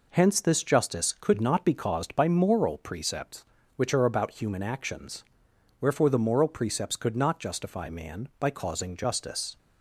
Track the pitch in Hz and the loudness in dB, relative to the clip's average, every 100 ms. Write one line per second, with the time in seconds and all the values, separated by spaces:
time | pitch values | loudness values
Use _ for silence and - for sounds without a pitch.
0 | _ - 190 196 - 160 - 131 - - | _ 4 4 4 2 0 4 2 2 -4
1 | - - - 104 113 175 - - 104 82 | -4 -2 0 2 2 2 2 0 -2 -2
2 | 85 - 160 175 185 226 113 73 - 87 | -2 0 2 4 4 4 2 -2 -10 -6
3 | 80 76 64 - _ _ _ - 127 139 | -6 -6 -10 -16 _ _ _ -4 0 4
4 | 123 107 101 - 107 95 101 135 - - | 4 2 -2 -4 -6 -4 -4 -6 -8 -10
5 | 71 - _ _ _ _ _ _ 135 - | -12 -16 _ _ _ _ _ _ -2 2
6 | 151 127 110 123 156 - 113 - 101 - | 2 4 2 2 2 0 -4 -4 -6 -4
7 | 120 110 143 165 98 - - 95 80 82 | -4 0 -2 -2 -8 -8 -8 -10 -10 -10
8 | 82 82 135 _ 143 139 90 80 90 87 | -10 -10 -12 _ -4 -2 -6 -4 -6 -4
9 | 127 - 65 - - - _ _ | -4 -4 -8 -8 -10 -12 _ _